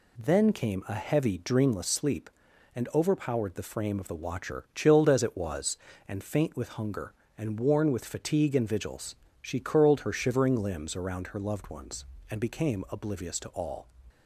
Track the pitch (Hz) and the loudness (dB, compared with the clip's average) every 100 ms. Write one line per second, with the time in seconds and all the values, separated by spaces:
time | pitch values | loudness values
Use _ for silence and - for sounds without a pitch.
0 | _ - 113 190 214 202 113 95 - 104 | _ -6 2 4 4 2 -2 -2 -4 -6
1 | - 151 127 90 - 123 139 98 - - | 0 2 2 -2 2 4 4 2 -2 -2
2 | 147 87 - _ _ _ _ 123 123 151 | 0 -2 -6 _ _ _ _ -8 -2 0
3 | 170 190 - 117 101 - - - 107 101 | 2 0 -2 -2 -2 -6 -6 -4 -2 -2
4 | 95 82 85 90 - 64 - - 151 151 | -4 -6 -6 -6 -6 -10 -10 2 8 8
5 | 151 131 117 - 80 71 - - - - | 8 4 2 -2 -6 -4 -6 -8 -14 -20
6 | - 98 - 151 165 - 117 - 107 92 | -10 -10 -2 0 0 -2 -8 -6 -6 -6
7 | 71 _ _ - 110 107 127 147 156 117 | -10 _ _ -10 -6 0 2 4 4 0
8 | - - - 151 151 135 110 107 - 65 | -4 -10 -2 2 2 2 0 -2 -4 -10
9 | - - _ _ - 127 - 156 151 143 | -14 -16 _ _ -6 -6 2 6 6 6
10 | 110 - 135 123 131 123 101 85 78 92 | 0 -2 0 2 4 2 0 -4 -6 -6
11 | 92 92 92 104 101 104 - 73 65 - | -6 -6 -8 -6 -4 -6 -8 -14 -12 -14
12 | - - - 107 113 - 156 101 - 104 | -14 -18 -10 -6 -4 -2 -2 -2 -6 -8
13 | 110 98 87 - - - 80 69 - - | -6 -6 -6 -8 -8 -6 -6 -8 -12 -20
14 | - _ | -20 _